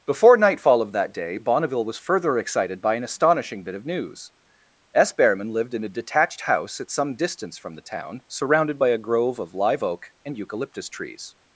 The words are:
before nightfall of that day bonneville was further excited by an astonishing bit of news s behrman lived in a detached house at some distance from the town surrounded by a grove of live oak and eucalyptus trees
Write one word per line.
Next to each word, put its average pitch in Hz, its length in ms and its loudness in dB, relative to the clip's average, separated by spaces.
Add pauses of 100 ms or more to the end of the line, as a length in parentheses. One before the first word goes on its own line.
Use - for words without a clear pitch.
before 220 280 8
nightfall 165 460 4
of 104 120 -4
that 98 200 -2
day 87 240 -6
bonneville 123 480 0
was 110 140 -8
further 170 400 0
excited 95 420 -2
by 110 140 2
an 120 80 -6
astonishing 123 600 0
bit 92 120 -8
of 104 100 -12
news 151 460 -8 (640)
s - 180 4
behrman 107 360 2
lived 117 260 -4
in 110 80 -6
a 107 60 -8
detached 120 520 -2
house - 400 -4
at - 80 -10
some 143 260 -4
distance 113 440 -8
from 82 160 -14
the 76 80 -18
town 95 440 -12
surrounded 147 520 0
by 131 100 4
a 117 80 2
grove 117 400 0
of 90 160 -10
live 110 300 0
oak 87 280 -6 (140)
and 143 100 -8
eucalyptus 107 540 -10
trees - 460 -14 (200)